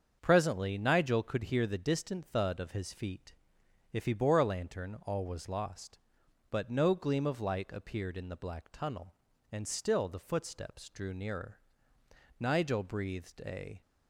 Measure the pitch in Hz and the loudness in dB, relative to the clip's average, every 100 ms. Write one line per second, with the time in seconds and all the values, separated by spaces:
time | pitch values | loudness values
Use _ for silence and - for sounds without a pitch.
0 | _ _ - 175 160 95 98 98 117 175 | _ _ 8 8 8 0 0 0 4 4
1 | 139 117 - 123 101 127 113 98 92 165 | 4 2 4 2 4 2 2 0 2 0
2 | - 185 - 120 95 90 87 104 92 - | 0 -8 0 2 2 0 -4 -4 -6 -6
3 | 104 92 - - _ _ _ _ _ 113 | -6 -6 -14 -20 _ _ _ _ _ -4
4 | 123 107 131 160 120 95 87 98 92 110 | -2 2 6 6 4 0 -4 -8 -8 -8
5 | - 101 90 87 - 95 101 95 - - | -4 -2 -2 -6 -4 -4 -4 -8 -18 -20
6 | _ _ _ _ _ 107 113 127 165 185 | _ _ _ _ _ -4 -2 2 2 2
7 | 147 139 143 123 101 95 98 104 - 110 | 0 0 0 -2 -2 -2 -4 -10 -6 -4
8 | 95 90 90 90 90 82 - - 151 101 | -4 -6 -8 -8 -6 -8 -12 -8 -6 -6
9 | 92 _ _ _ _ 107 104 - - 214 | -12 _ _ _ _ -8 -6 -4 0 0
10 | 95 90 - 170 - - - - - - | 0 -6 -4 -4 -4 -10 -12 -12 -18 -8
11 | 95 92 101 95 104 - _ _ _ _ | -6 -4 -4 -6 -8 -14 _ _ _ _
12 | _ - _ _ 120 156 156 113 95 107 | _ -20 _ _ 0 2 2 0 0 -2
13 | 98 92 87 - 107 95 98 104 _ _ | -2 -4 -8 -12 -10 -8 -10 -14 _ _